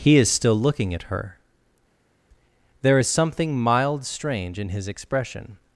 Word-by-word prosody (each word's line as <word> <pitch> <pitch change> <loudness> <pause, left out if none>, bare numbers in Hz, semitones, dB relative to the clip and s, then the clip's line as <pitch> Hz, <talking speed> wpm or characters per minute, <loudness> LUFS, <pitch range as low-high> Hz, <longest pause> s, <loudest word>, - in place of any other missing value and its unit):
He 150 0 +7
is 120 -7 +6
still 115 -3 +3
looking 115 -8 -1
at 85 - -10
her. - - -7 1.5
There 135 0 +6
is 130 -3 +3
something 160 -2 0
mild 130 +4 +1
strange 110 -10 -6
in 100 -2 -7
his 100 +1 -7
expression. 115 -1 -7
125 Hz, 145 wpm, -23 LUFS, 105-145 Hz, 1.5 s, He